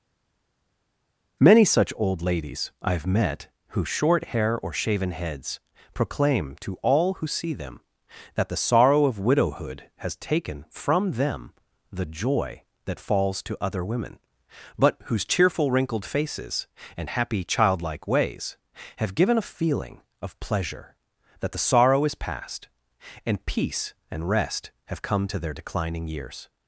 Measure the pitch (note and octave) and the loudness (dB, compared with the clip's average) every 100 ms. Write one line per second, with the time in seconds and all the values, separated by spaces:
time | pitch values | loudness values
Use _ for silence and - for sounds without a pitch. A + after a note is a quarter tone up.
0 | _ _ _ _ _ _ _ _ _ _ | _ _ _ _ _ _ _ _ _ _
1 | _ _ _ _ C#3 A3+ A3 - G2+ - | _ _ _ _ 10 10 8 4 2 0
2 | G2 F#2 F2 F2 D2+ C2+ - _ - F2 | 0 0 0 0 -2 -8 -10 _ -2 -2
3 | E2+ G2+ F#2 C#2+ - _ _ - E2 - | 2 2 2 -2 -12 _ _ -4 -2 0
4 | D3+ E3+ - A#2 A2 A#2 E2+ - - G2+ | 2 2 0 -2 0 -2 -4 -4 -2 0
5 | F#2 E2 E2+ C#2+ - - _ _ - - | -2 -4 -6 -6 -10 -12 _ _ -14 -4
6 | A#2 - D3 A#2+ D2+ - - F#2 A#2 C#3+ | -4 0 2 2 -2 -8 -8 -4 0 2
7 | F3+ F#3+ D#3 - E3 A2+ - A#2+ _ _ | 2 -2 -6 -6 -6 -6 -8 -12 _ _
8 | _ - - - G2 F2+ - A#2 B2+ D3 | _ -20 -8 -4 -2 -2 2 6 6 6
9 | C#3+ G#2+ G2+ C#3+ F2 - D2 C2+ - _ | 2 2 2 4 2 -2 -8 -10 -14 _
10 | - - - E3 - D2 - - - E3+ | -8 -8 -2 -2 -2 -10 -12 -8 0 2
11 | G3+ A#2 C#3 D2 A#1 _ _ _ _ F#2 | 2 0 -2 -2 -10 _ _ _ _ -6
12 | E2 D#2 A2+ C3+ C2+ A1+ _ _ - F2+ | -6 -2 0 0 -2 -8 _ _ -8 -8
13 | - G2+ G2 F#2+ - A2 G2 F#2 F#2 A#2+ | 0 2 2 -2 -8 -4 -4 -2 -4 -4
14 | B1 - _ _ _ - - - C#3 - | -6 -12 _ _ _ -20 -18 2 2 2
15 | - A2 - - F#3 - C#3+ B2+ C3+ A2 | -2 -2 0 2 2 4 2 2 0 -4
16 | - D3 D3+ - A#1+ - - - - - | -2 -4 -2 -6 -8 -8 -10 -20 -16 -10
17 | D#2 - A#2+ G2+ F2+ - G#2+ F#2 E2 D2+ | -6 -4 -2 -2 -2 2 4 2 -2 -6
18 | - C3+ F#2 G#1 - - _ - - - | -2 0 0 -4 -12 -14 _ -20 -20 -6
19 | G#2 G2 G3 A#3 - - E3 A#2+ A#1+ G#1+ | -4 2 4 4 0 -2 0 0 -4 -14
20 | _ _ F#2 - - G2+ E2+ C2+ - _ | _ _ -10 -10 -2 -2 -2 -8 -14 _
21 | _ _ _ _ - - - B2 B2 C#3 | _ _ _ _ -6 -2 2 6 6 4
22 | D3 - - C2 - - - _ _ _ | 0 -2 -6 -6 -10 -14 -16 _ _ _
23 | - - - G#2 - - D3+ - - _ | -20 -10 -4 -2 -2 0 -2 -4 -10 _
24 | _ D#2+ E2+ G#2+ C#2+ - - _ - F2 | _ -4 0 0 0 -6 -12 _ -12 -10
25 | - G2+ G2 F2 D#2+ D2 - F#2 E2 E2 | -2 -2 0 -4 -4 -6 -6 -4 -2 -4
26 | E2 D2+ C2 - - _ | -4 -6 -8 -12 -20 _